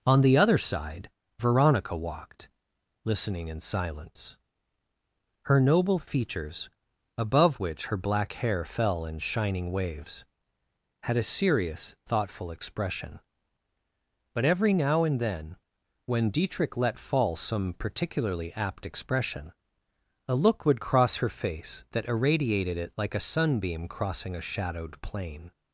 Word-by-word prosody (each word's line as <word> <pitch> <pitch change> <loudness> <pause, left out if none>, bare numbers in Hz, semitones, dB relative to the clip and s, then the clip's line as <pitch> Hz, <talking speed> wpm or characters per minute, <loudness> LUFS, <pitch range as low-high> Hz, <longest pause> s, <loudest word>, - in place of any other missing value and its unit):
On 135 +1 +7
the 135 -1 +8
other - - +7
side 80 +6 -3 0.3
Veronica 120 - +4
walked, 85 -1 -9 0.6
listening 100 -6 -1
in 80 0 -8
silence. 80 -1 -4 1.1
Her 140 -1 +5
noble 180 +7 +5
features, 85 - -4 0.5
above 140 +7 +5
which 85 -6 -4
her 110 - -2
black 105 +2 -1
hair 105 -9 -2
fell 100 -7 -1
in 80 -1 -8
shining 95 -2 -2
waves, 90 -6 -5 0.8
had 120 0 0
a 115 - +2
serious, 115 - +1
thoughtful 100 -5 -2
expression, 80 - -5 1.1
but 120 +3 0
every 195 +5 +4
now 160 -1 +3
and 145 -6 +1
then, 90 -6 -4 0.5
when 115 -3 +1
Dietrich 165 - -1
let 120 -3 +1
fall 120 -11 0
some 95 0 0
particularly 100 - -3
apt - - -5
expression, 120 -11 -3 0.8
a 125 - +2
look 215 - +4
would 145 -6 +4
cross 125 -1 +4
her - - 0
face 80 +1 -6
that 115 0 -3
irradiated 115 - +1
it 85 0 -6
like 105 -1 -3
a 105 - +2
sunbeam 100 - +1
crossing 95 -3 -2
a 85 - -7
shadowed 85 -6 -5
plain. 85 -3 -9
105 Hz, 130 wpm, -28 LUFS, 85-130 Hz, 1.1 s, the